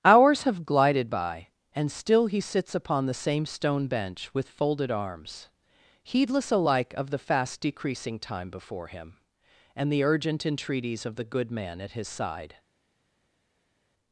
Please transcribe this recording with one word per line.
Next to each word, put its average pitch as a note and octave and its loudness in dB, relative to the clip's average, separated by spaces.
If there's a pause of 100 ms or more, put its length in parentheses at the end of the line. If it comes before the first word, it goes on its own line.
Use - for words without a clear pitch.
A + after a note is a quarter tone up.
Hours B3+ 8
have F3+ -2
glided C#3 4
by, F2 -4 (260)
and D3 -2
still A3+ 2
he G3+ -2
sits - -4
upon C#3 0
the C3 0
same D3+ -2
stone C#3+ -2
bench G#2 -6
with C3+ -4
folded D3 -2
arms, F#2+ -6 (540)
heedless C4 0
alike D3+ 2
of C#3 -4
the C#3 -2
fast C3 -2
decreasing B2+ -4
time F#2 -8
before F2+ -10
him, E2+ -16 (560)
and C#3+ 0
the C#3+ 4
urgent D3+ 2
entreaties C3 -4
of A2+ -6
the A2+ -8
good B2 -2
man F#2 -6
at G2 -10
his A2 -8
side. E2 -8 (1600)